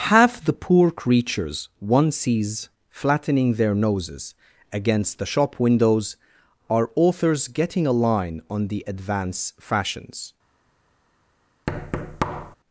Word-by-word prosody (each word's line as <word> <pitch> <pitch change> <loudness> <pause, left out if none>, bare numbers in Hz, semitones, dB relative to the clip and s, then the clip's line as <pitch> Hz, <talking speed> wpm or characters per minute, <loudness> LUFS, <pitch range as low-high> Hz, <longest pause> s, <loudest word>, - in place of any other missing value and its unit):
Half 235 -2 +7
the 155 - +2
poor 180 +2 +5
creatures 120 - -1
one 130 +9 +3
sees 110 -7 -2 0.2
flattening 140 -3 +1
their 110 -2 +1
noses 95 - -2 0.4
against 105 0 -1
the 100 - -4
shop 145 +8 0
windows 115 -3 +3 0.5
are 115 +1 +2
authors 165 -4 +2
getting 160 +7 -1
a 135 - +2
line 110 -9 0
on 105 0 -3
the 105 -2 -5
advance 95 -2 -4
fashions. - - -4
115 Hz, 105 wpm, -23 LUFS, 105-145 Hz, 0.5 s, Half